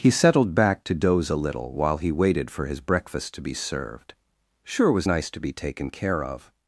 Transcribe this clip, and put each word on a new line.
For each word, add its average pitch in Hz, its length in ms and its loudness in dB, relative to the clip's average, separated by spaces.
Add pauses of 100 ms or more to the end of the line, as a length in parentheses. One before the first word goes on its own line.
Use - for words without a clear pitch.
He 127 80 8
settled 131 460 4
back 101 300 2
to 95 100 -2
doze 85 340 2
a 85 60 0
little 65 380 -4
while 76 240 0
he 82 140 -2
waited 80 380 0
for 76 160 -6
his 67 160 -6
breakfast - 540 -4
to 78 60 -12
be 73 120 -8
served. 62 640 -10 (480)
Sure 214 280 2
was 98 160 0
nice 85 260 0
to 80 100 -12
be 76 100 -4
taken 69 400 -6
care 92 320 -4
of. 65 300 -10 (140)